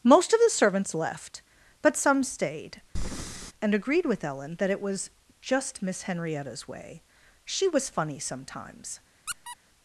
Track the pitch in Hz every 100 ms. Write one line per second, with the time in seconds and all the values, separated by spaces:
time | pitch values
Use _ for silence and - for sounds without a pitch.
0 | 240 311 349 440 466 - 220 190 196 160
1 | 160 165 - - _ _ - _ 302 302
2 | 302 277 254 - 156 151 92 - _ -
3 | - - - - - - 214 208 220 320
4 | 330 196 151 135 143 170 196 196 196 196
5 | - _ _ _ - 262 262 - 185 180
6 | - 170 165 147 139 117 - - - 165
7 | _ _ _ _ - - 381 302 - -
8 | 156 143 - 131 135 - - - - -
9 | _ _ - - 960 960 _ _